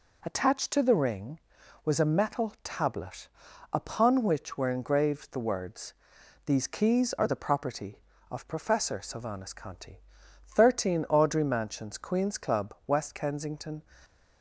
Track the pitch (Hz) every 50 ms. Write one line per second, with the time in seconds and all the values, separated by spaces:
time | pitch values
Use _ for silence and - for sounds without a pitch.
0 | _ _ _ _ - 170 _ - - 269 285 277 - - - 285 254 247 233 165
1 | 139 123 107 95 98 123 156 - _ _ _ _ - - - - _ 156 147 139
2 | 156 151 156 180 214 214 - - 226 208 - _ _ - - - 165 131 110 101
3 | 87 92 - - - _ _ _ - - - - - _ - 151 - - - -
4 | 220 247 262 262 226 208 160 135 - - - - 131 127 127 127 120 - 147 143
5 | 151 151 147 - - - - 131 113 110 101 92 92 90 - - - - - _
6 | _ _ - - - - - _ _ - 143 135 - - - - 208 220 233 247
7 | 254 - - - - - 135 - - - 143 139 - 131 - - 104 98 110 -
8 | _ _ _ _ _ _ - 123 - - - 160 - - 220 220 - - 123 98
9 | - - - 117 117 113 104 95 95 - - - - 104 90 - - - 87 -
10 | - - - - - - - - - - - - 220 254 247 - - 202 175 165
11 | 147 - 151 151 156 147 156 156 151 139 127 113 110 104 - - 113 104 - -
12 | - - 180 185 190 202 - - - - 120 104 98 104 - _ _ - 143 151
13 | 151 - - - - 143 143 147 156 151 151 147 - 156 156 151 - _ - -
14 | - _ _ _ _ _ _ _